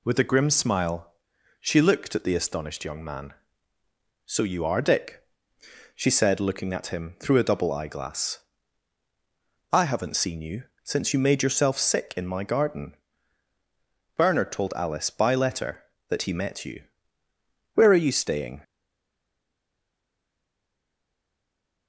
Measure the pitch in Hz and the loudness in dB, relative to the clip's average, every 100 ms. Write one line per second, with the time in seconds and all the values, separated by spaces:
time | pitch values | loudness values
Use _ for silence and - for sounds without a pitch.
0 | - 120 127 131 147 147 127 95 87 87 | 2 2 4 4 4 0 0 0 0 -4
1 | - _ _ _ _ _ - 151 165 185 | -10 _ _ _ _ _ 2 4 4 2
2 | - - 92 87 - 85 76 - 80 76 | -2 -4 0 -2 -2 -6 -8 -8 -10 -10
3 | 80 69 71 - _ _ _ _ _ _ | -8 -10 -10 -16 _ _ _ _ _ _
4 | _ _ - - 107 90 80 95 151 139 | _ _ -6 -2 -2 -2 0 0 2 2
5 | - - _ _ _ _ - - - - | 0 -20 _ _ _ _ -20 -20 -20 -2
6 | 131 - 104 98 98 95 95 92 - 87 | 0 4 2 2 0 -2 -6 -6 -6 -8
7 | 82 - - 131 113 101 85 71 76 73 | -8 -10 2 2 4 0 0 -2 -6 -8
8 | 67 - - - _ _ _ _ _ _ | -8 -8 -8 -10 _ _ _ _ _ _
9 | _ _ _ _ _ _ _ 170 165 120 | _ _ _ _ _ _ _ 2 2 -2
10 | 87 - 92 82 78 104 - _ - 143 | -2 -4 -4 -6 -8 -10 -12 _ -4 -2
11 | - 135 135 139 135 - 139 131 - - | 0 2 4 4 2 2 0 0 -2 -2
12 | - - 90 92 101 123 147 - 73 - | -4 -8 -6 -6 -2 -2 -2 -4 -10 -14
13 | _ _ _ _ _ _ _ _ _ _ | _ _ _ _ _ _ _ _ _ _
14 | _ - 175 156 95 - 98 - 87 76 | _ 0 2 2 -2 -2 -4 -2 -4 -4
15 | - - 110 131 131 - 60 - _ _ | -6 0 2 2 0 -2 -8 -8 _ _
16 | _ 87 - 87 98 - - 57 _ _ | _ -4 -2 -4 -6 -8 -12 -14 _ _
17 | _ _ _ _ _ _ _ - 220 185 | _ _ _ _ _ _ _ 6 6 6
18 | 156 - - 73 64 69 - _ _ _ | 4 0 -2 -4 -4 -12 -18 _ _ _
19 | _ _ _ _ _ _ _ _ _ _ | _ _ _ _ _ _ _ _ _ _
20 | _ _ _ _ _ _ _ _ _ _ | _ _ _ _ _ _ _ _ _ _
21 | _ _ _ _ _ _ _ _ | _ _ _ _ _ _ _ _